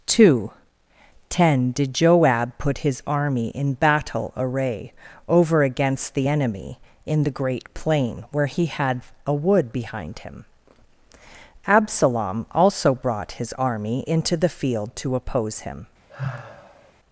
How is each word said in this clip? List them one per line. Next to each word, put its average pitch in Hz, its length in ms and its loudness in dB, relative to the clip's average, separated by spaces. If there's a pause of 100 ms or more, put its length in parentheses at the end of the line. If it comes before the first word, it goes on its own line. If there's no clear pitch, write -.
Two, 143 460 6 (760)
Ten 135 420 4
did 135 220 -2
Joab 139 640 4
put 143 220 -2
his 139 280 -2
army 143 480 -2
in 139 180 -2
battle 143 600 0
array 127 560 -4 (380)
over 160 340 4
against 135 500 -2
the 135 160 0
enemy 117 520 -2 (260)
in 151 200 0
the 143 60 0
Great 131 440 -4
Plain, 135 560 -2
where 147 160 0
he 170 200 -2
had 131 360 -4 (240)
a 147 80 0
wood 156 380 2
behind 107 480 -8
him. - 240 -16 (1200)
Absalom 120 880 2
also 165 420 4
brought 110 380 -4
his - 220 -8
army 113 520 -2
into 160 320 0
the 170 100 2
field 117 480 -4
to 127 180 -4
oppose 117 460 -4
him. - 280 -12 (1200)